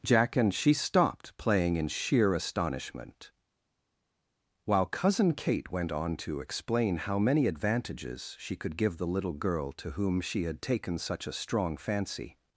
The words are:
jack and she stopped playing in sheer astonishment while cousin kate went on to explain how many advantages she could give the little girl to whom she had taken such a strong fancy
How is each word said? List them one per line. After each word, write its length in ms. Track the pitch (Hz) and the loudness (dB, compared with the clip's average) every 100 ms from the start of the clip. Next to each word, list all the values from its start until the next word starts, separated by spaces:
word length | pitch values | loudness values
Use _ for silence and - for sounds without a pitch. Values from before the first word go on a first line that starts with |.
jack 320 | - 117 120 | 6 4 6
and 160 | 135 110 | 4 2
she 220 | - 147 | 4 2
stopped 640 | 147 - 190 160 - - - | 2 2 4 4 0 -18 -4
playing 380 | 117 101 87 | 2 4 4
in 120 | 85 78 | 2 0
sheer 460 | - - 131 101 | -2 2 4 4
astonishment 960 | 85 - 101 82 65 - 62 55 _ - _ _ _ _ _ _ _ _ _ _ _ _ _ | 2 -2 -2 -2 -2 -8 -12 -14 _ -20 _ _ _ _ _ _ _ _ _ _ _ _ _
while 220 | - 98 92 | 2 2 2
cousin 480 | - 190 202 190 | 2 2 4 2
kate 360 | 147 - 95 - | 2 0 -2 -2
went 220 | 90 87 | -2 -2
on 240 | 78 85 | -2 -2
to 240 | 80 - 73 | -4 -4 -6
explain 560 | 69 - - 117 110 | -6 -8 -2 0 2
how 240 | 85 101 101 | 0 -2 0
many 280 | 107 151 120 | 2 4 2
advantages 920 | 78 104 117 - 65 65 64 - - | 0 0 0 -2 -8 -8 -10 -12 -14
she 160 | - | -8
could 220 | 92 92 80 | -4 -4 0
give 220 | 107 82 | 0 0
the 140 | 87 | -2
little 200 | 92 90 | 0 -2
girl 400 | 73 98 82 69 | -2 -2 -2 -4
to 180 | - 85 | -6 -8
whom 300 | 80 98 92 | -2 0 0
she 240 | - 107 | -2 -2
had 180 | 85 78 | -2 -4
taken 340 | - 120 - 85 | -2 -2 -2 -4
such 300 | - 87 - | -4 -6 -6
a 60 | |
strong 440 | - - 110 87 80 | -8 -2 0 0 -2
fancy 600 | - 104 98 - 60 _ _ | -2 -2 -2 -6 -12 _ _